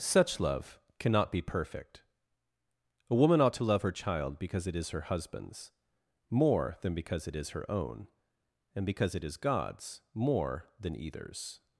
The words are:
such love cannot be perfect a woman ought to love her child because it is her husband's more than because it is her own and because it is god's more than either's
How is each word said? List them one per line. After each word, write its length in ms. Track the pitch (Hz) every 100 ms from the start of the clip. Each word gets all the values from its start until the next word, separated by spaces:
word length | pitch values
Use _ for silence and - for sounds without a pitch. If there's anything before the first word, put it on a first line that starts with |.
such 380 | - 98 87 -
love 400 | 78 67 - - _ _
cannot 340 | 123 110 -
be 120 | 92
perfect 580 | - 92 78 - - - _ _ _ _ _ _ _ _ _ _ _
a 40 |
woman 240 | 120 151 170
ought 140 | 127
to 100 | -
love 200 | 117 101
her 80 | 95
child 480 | - - 82 69 71
because 260 | 90 95
it 100 | 90
is 140 | 85 82
her 120 | 82
husband's 720 | - 90 - - 50 - - _ _ _ _ _ _
more 480 | 117 156 101 64 -
than 140 | 95
because 320 | 85 - 85 80
it 80 |
is 140 | 76 71
her 200 | 78 -
own 380 | 101 65 57 98 _ _ _ _ _ _
and 80 | -
because 300 | 98 95 95
it 100 | 85
is 140 | 76 71
god's 640 | 143 117 52 50 - - _
more 500 | 110 131 123 69 67 - _
than 160 | 92 67
either's 640 | 78 - - - - - _